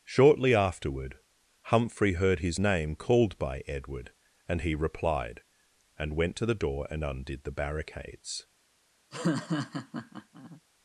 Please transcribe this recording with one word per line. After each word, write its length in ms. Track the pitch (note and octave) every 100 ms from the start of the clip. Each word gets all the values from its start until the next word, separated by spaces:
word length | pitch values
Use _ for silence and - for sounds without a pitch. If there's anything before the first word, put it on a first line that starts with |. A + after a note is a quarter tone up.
Shortly 520 | - - C#3 - C3
afterward 640 | A2 G2 - D2+ C2+ C2+ - _ _ _ _
Humphrey 480 | - A#2 A#2+ - G#2
heard 260 | F2 F#2+ F2+
his 220 | F2+ E2
name 360 | G2+ F2+ D2+
called 420 | D#2 - A#2+ A2 -
by 260 | C#2 C2+ -
Edward, 460 | C#2 C2+ C2+ A#1+ _ _ _ -
and 140 | F2
he 140 | E2+
replied, 680 | D2+ D#2 - E2 D2 A#1 - _ _ _ _ _ -
and 160 | D2+
went 220 | D2+ E2+ -
to 100 | A2+
the 80 |
door 320 | G#2+ D2+ C#2 C#2+
and 140 | D#2
undid 400 | D2 C2 C2+ C2+
the 80 | -
barricades. 960 | C#2 D2 D#2 - - - - - - - _ _ _ _ _ _ C#3 E3+ C#3 - D3+ B2+ C#3 - A#2 - - _ - C3 D#3 _ _